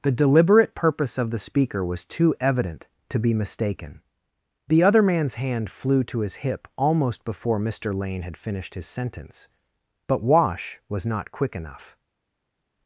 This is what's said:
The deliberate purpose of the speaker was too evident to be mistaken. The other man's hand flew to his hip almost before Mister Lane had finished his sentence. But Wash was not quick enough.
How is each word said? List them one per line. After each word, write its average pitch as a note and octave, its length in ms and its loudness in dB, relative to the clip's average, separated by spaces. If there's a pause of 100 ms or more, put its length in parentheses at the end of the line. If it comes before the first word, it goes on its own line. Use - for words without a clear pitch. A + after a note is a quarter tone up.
The C#3+ 80 0
deliberate D#3+ 600 4
purpose D3+ 460 -2
of A#2 100 0
the A2+ 80 -4
speaker G#2+ 480 0
was F2 200 -4
too E3 340 2
evident B2 480 -2 (220)
to A#2 100 0
be A2+ 160 2
mistaken. G#2 640 -4 (680)
The D#3+ 140 4
other G3+ 220 6
man's E3+ 320 0
hand A#2+ 340 -4
flew C3+ 360 0
to A#2+ 160 -4
his G#2 160 -4
hip - 380 -6
almost C#3+ 480 0
before A2+ 360 -2
Mister G#2+ 340 -4
Lane F#2+ 300 -4
had E2 160 -10
finished G2 380 -8
his F2+ 100 -8
sentence. - 640 -10 (580)
But C3 140 0
Wash B2+ 680 0
was G2+ 180 -4
not A2 260 -4
quick - 220 -4
enough. D#2+ 440 -14 (880)